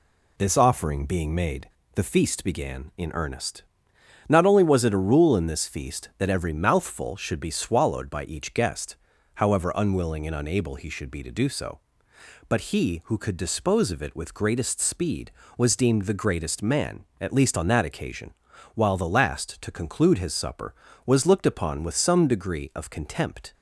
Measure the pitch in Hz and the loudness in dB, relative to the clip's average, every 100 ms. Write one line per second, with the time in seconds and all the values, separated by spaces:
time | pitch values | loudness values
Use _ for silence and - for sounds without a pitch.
0 | _ _ _ _ 98 - 127 - 80 71 | _ _ _ _ 0 6 4 4 -2 -2
1 | 71 90 76 85 85 69 - _ _ - | -2 -2 0 0 -2 -4 -12 _ _ -4
2 | 98 185 156 - - 76 69 65 71 - | 0 2 2 0 -4 -4 -8 -8 -12 -8
3 | 82 82 76 64 - - _ _ _ _ | -6 -4 -6 -6 -10 -12 _ _ _ _
4 | _ - - 156 185 202 170 135 113 101 | _ -20 4 6 8 6 6 6 4 2
5 | 92 143 170 107 80 78 - - 67 - | 4 6 6 4 0 -4 -6 -8 -8 -10
6 | - _ 95 95 85 76 98 180 - - | -14 _ 0 0 -2 0 2 2 0 -8
7 | 62 95 - 80 82 - - 117 147 65 | -8 -6 -6 -6 -6 -6 0 2 2 0
8 | 69 76 71 78 - - 113 - - - | -6 -8 -8 -10 -6 -2 -2 -2 -12 -16
9 | _ _ _ - 104 101 82 - 104 95 | _ _ _ 0 2 2 0 0 0 0
10 | 82 78 78 76 73 95 78 69 78 - | -2 -4 -4 -6 -2 -2 -4 -8 -10 -10
11 | 69 71 62 62 135 - - - _ _ | -10 -10 -10 -4 -2 -4 -10 -12 _ _
12 | _ _ - - - 113 - 208 131 82 | _ _ -20 -20 -4 -4 0 0 0 -2
13 | - 110 - 85 90 - 180 220 139 76 | -4 -4 -2 -4 -6 -4 0 0 0 -2
14 | 71 80 76 - 104 120 117 - - - | -8 -10 -12 -2 -2 0 -4 -2 -4 -2
15 | 175 78 - _ - - 120 - 123 110 | -4 -4 -8 _ -18 0 2 4 2 2
16 | 95 98 107 87 80 - 104 143 69 50 | 0 -2 0 -2 -4 -4 0 0 -2 -8
17 | - _ 98 131 135 98 85 120 80 - | -18 _ -2 2 2 2 2 2 0 -6
18 | 67 - - - _ - - - 104 95 | -10 -10 -16 -20 _ -20 -14 0 2 2
19 | 85 110 107 67 - - - - 82 - | 2 2 2 -2 -10 -10 -12 -10 -10 2
20 | 170 123 92 - 69 - 53 _ - - | 4 4 0 -4 -8 -8 -14 _ -20 -12
21 | - 135 160 190 - - 82 71 82 - | 2 2 6 4 4 0 -4 -4 -4 -2
22 | - 175 156 110 92 80 71 - - - | 2 4 4 2 -2 -6 -6 -10 -10 -10
23 | - - 156 - - _ | -8 -4 -6 -6 -20 _